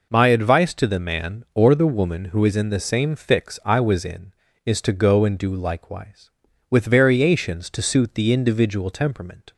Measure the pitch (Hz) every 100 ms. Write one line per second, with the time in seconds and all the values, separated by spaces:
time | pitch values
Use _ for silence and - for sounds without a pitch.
0 | _ 113 123 120 107 143 175 - 113 95
1 | 87 82 82 107 - - 113 147 160 110
2 | 90 85 92 104 104 98 104 98 - 117
3 | 147 151 - 107 - - 101 117 113 92
4 | 90 87 95 _ _ _ - 107 - 95
5 | 104 101 104 98 95 95 87 85 _ 95
6 | 101 _ _ _ _ _ _ 123 113 123
7 | 131 123 151 180 - 85 90 - - 135
8 | 120 - 110 127 120 110 110 98 92 -
9 | 147 123 90 - -